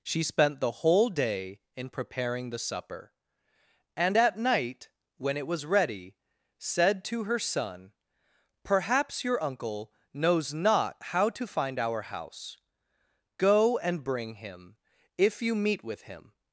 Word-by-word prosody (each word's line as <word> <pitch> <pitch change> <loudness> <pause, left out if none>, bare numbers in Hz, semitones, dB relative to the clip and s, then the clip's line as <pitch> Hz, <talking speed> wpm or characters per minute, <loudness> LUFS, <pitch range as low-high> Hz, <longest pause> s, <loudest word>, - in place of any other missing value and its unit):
She 165 - -1
spent 150 -2 +3
the - - 0
whole 180 - +4
day 100 - -3
in 130 0 -8
preparing 125 -1 -4
the 120 0 -6
supper; 115 - -7 0.8
and 180 +5 +2
at 230 -1 +5
night 175 - 0 0.3
when 140 +1 -2
it 145 -2 -4
was 170 -3 -4
ready, 110 - +1 0.4
said 190 +2 +2
to 235 -1 -3
her 235 +3 0
son, 95 - -4 0.7
"Perhaps 220 +10 +1
your 245 -5 0
uncle 110 -6 -6 0.2
knows 160 0 +1
not 205 +7 +2
how 190 +5 +1
to 250 0 -7
find 135 -8 -3
our 115 -2 -1
house; - - -10 0.8
go 210 +5 +5
and 175 -5 -3
bring 120 -4 -4
him 95 -2 -15 0.4
if 210 +4 +3
you 230 0 +1
meet 210 -1 0
with - - -9
him." - - -16
155 Hz, 140 wpm, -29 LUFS, -, 0.8 s, at